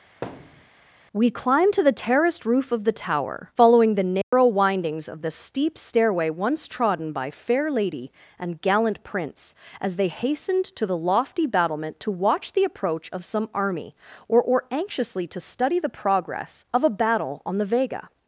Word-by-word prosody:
We 230 +3 +3
climb 285 - +3
to 400 -1 +2
the 275 - +6
terraced 295 +6 +2
roof 255 +3 +1
of 235 -3 -2
the 225 - +3
tower, 150 -9 -4
following 230 -2 +7
the 195 - +1
narrow 200 +8 +3
windings 195 -8 +1
of 160 - -13
the 160 -1 -4
steep 290 - -3
stairway 210 -9 +1
once 215 - -2
trodden 180 -10 -1
by 135 0 -5
fair 275 - -1
lady 180 - -3 0.3
and 175 -3 -8
gallant 205 +2 +2
prince - - -7 0.3
as 190 -2 -3
they 195 0 +1
hastened 300 - -1
to 230 -12 -4
the 185 -3 -2
lofty 245 - 0
battlement 155 - -1
to 215 - -4
watch 205 - 0
the 390 - +2
approach 160 - -3
of 185 -1 -8
some 215 +3 -3
army 195 -5 -3 0.3
or 235 +2 +6
or 255 0 +1
anxiously 250 - -3
to 180 - -7
study 260 - 0
the 295 - -2
progress 195 -7 -3
of 250 - +3
a - - +6
battle 220 - -1
on 190 - -3
the 210 - 0
Vega. 240 +5 -2
215 Hz, 170 wpm, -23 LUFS, 180-255 Hz, 0.3 s, following